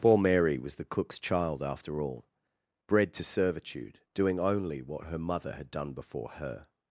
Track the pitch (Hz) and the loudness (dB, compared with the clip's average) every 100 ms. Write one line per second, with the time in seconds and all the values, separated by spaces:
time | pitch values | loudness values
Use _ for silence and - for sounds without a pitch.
0 | 117 107 95 92 82 69 69 - 80 - | 8 8 6 6 4 2 -6 -10 -4 -4
1 | - - - 90 85 71 69 71 - 76 | -4 -6 -2 0 0 -2 -6 -6 -6 -4
2 | 71 62 _ _ _ _ _ _ - 107 | -4 -6 _ _ _ _ _ _ 2 4
3 | 98 - 85 - 92 78 - 67 52 _ | 4 -2 -4 0 0 0 -10 -12 -12 _
4 | _ - 95 90 92 101 92 71 65 73 | _ 0 2 2 2 0 -2 -6 -8 -10
5 | 80 82 85 85 71 52 67 76 73 67 | -6 -6 -2 -4 -6 -12 -10 -8 -6 -10
6 | - 71 57 - 69 53 - _ _ | -10 -10 -8 -8 -8 -10 -14 _ _